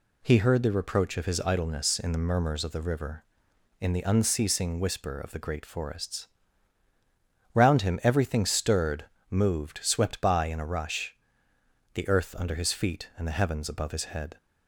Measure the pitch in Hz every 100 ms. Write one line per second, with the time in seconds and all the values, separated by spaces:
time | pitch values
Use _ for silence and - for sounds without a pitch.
0 | _ _ - 120 117 127 120 101 - 101
1 | 90 - 90 85 - 92 82 73 - -
2 | 87 82 82 90 80 76 78 80 82 78
3 | 76 78 _ _ _ _ _ _ 92 90
4 | 95 110 107 - 104 - 90 82 92 -
5 | 76 69 - 80 - 78 - 87 76 80
6 | - - - _ _ _ _ _ _ _
7 | _ _ _ _ _ 113 123 147 98 87
8 | 120 139 127 117 92 - - 101 78 73
9 | - _ _ 92 101 80 73 - - -
10 | 107 - 98 87 80 80 78 87 78 -
11 | - _ _ _ _ _ _ _ _ -
12 | 92 98 - - 87 80 87 - 98 85
13 | - - 82 78 92 76 78 76 78 80
14 | - 82 76 - _ _